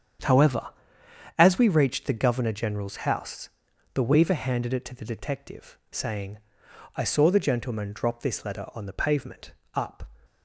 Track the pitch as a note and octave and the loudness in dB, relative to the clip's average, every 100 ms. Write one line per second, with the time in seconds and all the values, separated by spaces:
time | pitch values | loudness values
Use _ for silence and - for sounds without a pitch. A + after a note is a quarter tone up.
0 | _ _ - C3 D3 B2 - _ _ _ | _ _ 2 4 4 2 -8 _ _ _
1 | - - - - F3 F3+ A#3 D#3 C#3 - | -20 -20 -8 6 6 6 4 4 2 0
2 | - A2+ B2+ A#2+ A#2 G#2 A2 G#2 G2 - | -4 0 2 2 -2 -2 -4 -4 -6 -6
3 | D3 A#2+ - - - _ _ _ _ - | -2 -2 -4 -14 -18 _ _ _ _ -4
4 | A#2+ D3 E3 D#3+ C3 B2 A#2+ B2 - B2 | 4 4 4 2 0 -2 -2 -4 -6 -10
5 | G#2+ A2 - C#3 - - - - _ - | -8 -6 -6 -8 -8 -16 -16 -20 _ -8
6 | B2 G#2 G2 G#2+ _ _ _ - - - | -4 -4 -6 -12 _ _ _ -20 -12 -6
7 | A2+ - D#3+ F#3+ D3+ B2 B2 A2 G2+ G#2+ | -2 4 4 4 2 -2 -2 -6 -6 -2
8 | A#2+ - C3+ - G#2+ G2 - A#2 G2 - | -4 -2 -6 -4 -8 -8 -10 -10 -10 -4
9 | D3 D3 - - - - _ - A#2+ _ | -2 -2 -4 -16 -18 -20 _ -6 -6 _
10 | - - _ _ | -16 -16 _ _